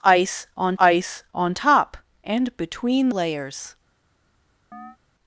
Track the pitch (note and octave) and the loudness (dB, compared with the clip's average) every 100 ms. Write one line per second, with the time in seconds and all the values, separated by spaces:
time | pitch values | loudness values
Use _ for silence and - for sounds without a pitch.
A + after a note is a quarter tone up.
0 | G3 F3+ F#3 - - - F#3 F3+ F3+ F3 | 6 4 4 -6 -14 -4 -4 4 4 4
1 | F#3 - _ - F3 F#3 C#4 C4+ - - | -2 -14 _ -4 -4 0 2 2 2 -10
2 | _ _ - A3+ B3+ - E3 - A#3+ C4 | _ _ -6 -2 -2 -4 -8 -4 -2 0
3 | C4 G3+ E3+ D3+ C#3 - - _ _ _ | 0 0 -2 -4 -8 -12 -18 _ _ _
4 | _ _ _ _ _ _ _ F#5 - A2+ | _ _ _ _ _ _ _ -20 -18 -20
5 | _ _ | _ _